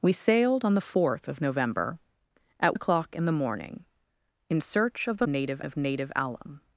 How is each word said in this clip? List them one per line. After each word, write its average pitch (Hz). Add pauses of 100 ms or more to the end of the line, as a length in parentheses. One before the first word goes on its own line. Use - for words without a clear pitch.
We 185
sailed 240
on 202
the 202
fourth -
of 139
November, 131 (600)
at -
o'clock -
in 170
the 160
morning, 113 (640)
in 160
search -
of 220
the 247
native 139
of 147
native 139
alum. 135 (140)